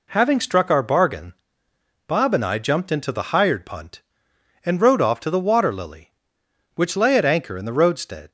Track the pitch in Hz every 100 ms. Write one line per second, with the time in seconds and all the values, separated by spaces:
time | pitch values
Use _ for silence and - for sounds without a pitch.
0 | _ 202 247 269 - 185 180 147 117 151
1 | 175 80 85 - _ _ _ _ _ _
2 | - 175 262 175 98 110 113 151 185 151
3 | 131 110 - 165 202 110 - 82 78 -
4 | _ _ _ _ _ _ 175 175 226 262
5 | 113 117 160 185 185 233 185 98 85 76
6 | - _ _ _ _ _ _ - 175 190
7 | 233 269 151 165 - 92 107 123 175 165
8 | - 82 76